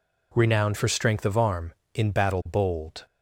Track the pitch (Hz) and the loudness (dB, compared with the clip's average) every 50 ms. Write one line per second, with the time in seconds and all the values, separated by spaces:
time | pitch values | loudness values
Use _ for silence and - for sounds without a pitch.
0 | _ _ _ _ _ _ - 120 117 113 113 107 104 104 104 - - 110 - - | _ _ _ _ _ _ 0 2 2 4 4 2 2 0 0 -2 -2 -2 -2 0
1 | - 120 107 104 - 113 98 113 117 107 92 85 85 82 - _ _ _ _ - | 0 0 0 0 -2 -2 0 2 0 0 -2 -4 -8 -10 -14 _ _ _ _ -2
2 | 110 107 98 110 98 98 95 92 - 87 - 104 101 92 87 80 78 78 _ - | -2 0 2 2 2 2 0 -2 -4 -2 0 0 0 0 0 -4 -6 -10 _ -18
3 | - _ _ _ | -20 _ _ _